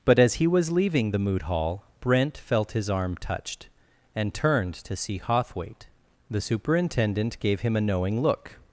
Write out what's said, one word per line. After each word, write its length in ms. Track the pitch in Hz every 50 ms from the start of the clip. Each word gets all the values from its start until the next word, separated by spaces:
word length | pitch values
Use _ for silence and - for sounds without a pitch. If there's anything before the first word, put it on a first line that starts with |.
| _
But 120 | - 123
as 180 | 123 123 120 -
he 120 | - 160
was 240 | 170 175 180 170 160
leaving 400 | 170 175 196 196 165 135 110 107
the 100 | 101 101
Moot 240 | 101 101 95 92 78
Hall, 420 | 80 90 82 78 80 87 101 _ _ _ _
Brent 360 | - 123 127 127 135 151 -
felt 340 | - - - 135 110 107 -
his 180 | - 113 98 101
arm 280 | 98 92 92 90 90
touched 500 | - - - 92 - - - - _ - - _ _ _ _ _ _ _ _ _
and 180 | 110 107 104 -
turned 420 | - - 156 151 123 92 90 82
to 200 | - - - 98
see 240 | - - - 101 90
Hawthwaite. 680 | - - 117 120 123 - - 92 82 - - _ - - - _ _ _ _ _ _ _
The 120 | 110 104
superintendent 960 | - - 117 107 - - 160 175 180 165 - 127 113 107 98 104 107 117 - -
gave 220 | - 104 101 98
him 140 | - 117 113
a 60 | 110
knowing 400 | 107 104 98 90 90 95 107 117
look. 380 | 143 156 - - - - - - - _